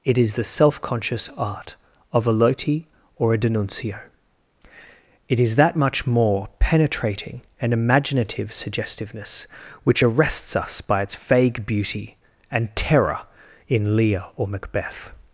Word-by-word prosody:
It 130 -2 +1
is 115 -4 +3
the 120 - -3
self 150 +8 +4
conscious 120 -4 -2
art - - -7 0.4
of 120 -1 +1
a 115 - +3
Loti 135 +8 +1 0.3
or 115 -1 +2
a - - +2
D'Annunzio; 110 -3 -2 1.3
it 125 - 0
is 115 -2 +2
that 165 +5 +5
much 135 -2 +1
more 110 -4 +1
penetrating 125 -9 0 0.2
and 120 -4 -1
imaginative 125 0 +1
suggestiveness - - -1 0.4
which - - +4
arrests 115 -2 +3
us - - 0
by 100 -1 0
its 100 - -2
vague 125 -4 +1
beauty 105 -1 -2 0.3
and 115 -2 -3
terror - - +3 0.5
in 105 -1 0
Lear 105 -4 +1
or - - -3
Macbeth. 100 -1 -8
115 Hz, 135 wpm, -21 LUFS, 105-130 Hz, 1.3 s, that